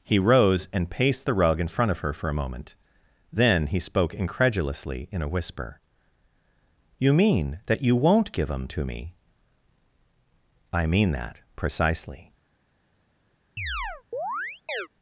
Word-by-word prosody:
He 105 - +3
rose 95 -4 +5
and 90 -4 -2
paced 130 +7 +1
the - - +1
rug 80 -3 +3
in 85 - -1
front 115 +5 0
of 85 - -4
her 75 -3 -3
for 80 +1 -5
a 75 -1 -2
moment. 65 -3 -10 0.6
Then 95 -10 +4
he 95 +4 -1
spoke 90 -1 0
incredulously 85 - -1
in 90 - -4
a 75 - -4
whisper. 80 -7 -5 1.2
"You 135 +1 +4
mean 100 - +3
that 110 +4 +1
you 125 -2 +4
won't 195 - +4
give - - -3
'em 65 -3 -6
to - - -4
me?" 65 +6 -9 1.6
"I 85 -1 +1
mean 95 +4 +3
that 60 -4 -7 0.2
precisely." 80 0 -2
90 Hz, 130 wpm, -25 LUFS, 75-115 Hz, 1.6 s, rose